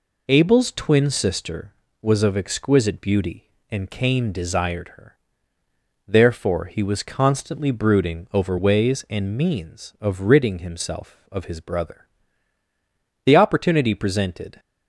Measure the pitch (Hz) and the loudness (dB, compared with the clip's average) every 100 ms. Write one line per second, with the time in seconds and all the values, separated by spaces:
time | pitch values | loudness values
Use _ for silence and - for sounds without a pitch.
0 | _ _ - 139 170 240 240 - - 147 | _ _ 2 4 6 4 2 -6 2 2
1 | 143 - 101 - - 82 101 _ _ _ | 2 -2 -4 -4 -10 -12 -14 _ _ _
2 | 110 107 107 98 90 - - 139 104 92 | 0 2 2 0 -6 -8 2 2 2 -4
3 | 101 101 92 - _ _ _ 107 95 - | -2 -2 -2 -10 _ _ _ -8 -8 -4
4 | 127 131 117 90 87 87 87 87 - - | -2 -2 -4 -4 -4 -2 -2 -6 -12 -20
5 | - _ _ _ _ _ _ _ _ _ | -20 _ _ _ _ _ _ _ _ _
6 | - 107 120 117 104 85 82 - 98 101 | 2 4 4 2 -4 -4 -4 -4 -2 -4
7 | - - 135 139 - 147 143 117 107 101 | -6 0 0 0 -6 -6 -4 0 2 2
8 | 87 82 85 101 95 90 101 104 117 131 | 2 -8 -4 -4 -2 0 2 2 0 -2
9 | - 104 98 110 180 127 80 71 - _ | -6 -6 -4 -2 -2 -4 -8 -20 -20 _
10 | 107 92 98 143 107 92 87 85 - - | -4 -2 4 4 4 -6 -10 -10 -10 -10
11 | 82 _ _ 98 90 82 - 87 82 - | -12 _ _ -10 -8 -12 -6 -6 -6 -12
12 | _ _ _ _ _ _ _ _ _ _ | _ _ _ _ _ _ _ _ _ _
13 | _ _ - 151 208 160 - 160 117 101 | _ _ 4 6 4 0 0 0 0 -2
14 | 101 98 95 - - - _ _ | -2 -2 -4 -6 -16 -18 _ _